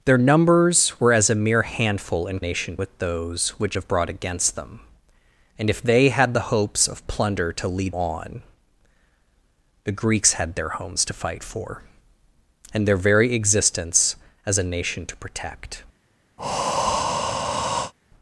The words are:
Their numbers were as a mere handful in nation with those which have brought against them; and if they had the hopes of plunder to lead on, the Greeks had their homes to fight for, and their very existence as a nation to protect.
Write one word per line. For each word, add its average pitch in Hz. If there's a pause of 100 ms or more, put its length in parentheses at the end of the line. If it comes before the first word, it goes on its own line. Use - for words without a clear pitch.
Their 131
numbers 170
were 120
as 110
a 113
mere 110
handful 101
in 95
nation 87
with 95
those 85
which 101
have 95
brought 87
against 87
them; 78 (760)
and 107
if -
they 123
had 120
the 117
hopes 104
of -
plunder 95
to -
lead 92
on, 87 (1400)
the 107
Greeks 110
had 85
their 82
homes 90
to -
fight -
for, - (920)
and 107
their 101
very 104
existence 104 (280)
as 98
a 90
nation 87
to -
protect. - (2500)